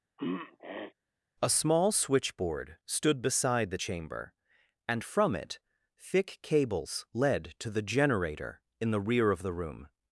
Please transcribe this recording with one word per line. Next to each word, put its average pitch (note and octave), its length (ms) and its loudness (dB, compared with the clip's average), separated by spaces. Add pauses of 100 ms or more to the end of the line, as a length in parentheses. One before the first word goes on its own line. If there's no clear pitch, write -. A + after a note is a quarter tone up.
(1400)
A B2 80 0
small E3 440 2
switchboard E2+ 920 -2
stood D3 380 0
beside B2 480 0
the F2+ 80 -4
chamber, D#2+ 560 -8 (560)
and A#2 160 -2
from G3 320 2
it - 240 -8 (400)
thick - 440 -2
cables A#2+ 720 0
led G#2 460 0
to A2+ 120 -8
the G#2+ 120 -2
generator F#2 800 0 (200)
in A2+ 80 2
the G#2+ 100 2
rear A2+ 300 4
of F2 100 2
the F#2 140 -4
room. D2+ 340 -8 (220)